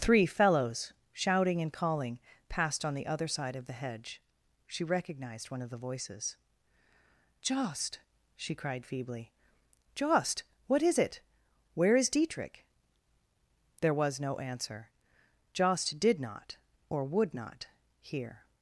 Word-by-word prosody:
Three 225 -4 +8
fellows 155 - +4 0.2
shouting 185 -2 +3
and 160 -1 -2
calling, 145 -8 -2 0.3
passed 160 -5 +1
on 150 -2 -1
the 140 - -5
other 155 +1 -2
side 130 -4 -2
of 130 -1 -10
the - - -8
hedge; 120 -3 -8 0.5
she - - -4
recognized 155 -11 -4
one 130 -1 -6
of 125 - -8
the 125 - -9
voices. 125 -4 -5 1.0
"Jost," 255 - -1 0.4
she 160 - -5
cried 130 -5 -5
feebly, 120 -3 -8 0.6
"Jost, 305 +4 +3 0.2
what 280 +3 +4
is 340 0 +5
it? 475 -1 +2 0.5
where 185 +8 +7
is 255 -1 +6
Dietrich?" 310 +4 -1 1.2
There 165 -2 +5
was 145 -2 +1
no 135 -1 -3
answer; 120 -4 -6 0.6
Jost 185 -5 +3
did 225 +3 +5
not 115 -6 -9 0.3
or 145 - -1
would 185 +6 +1
not, 120 -3 -9 0.3
hear. - - -8
150 Hz, 130 wpm, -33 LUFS, 125-185 Hz, 1.2 s, Three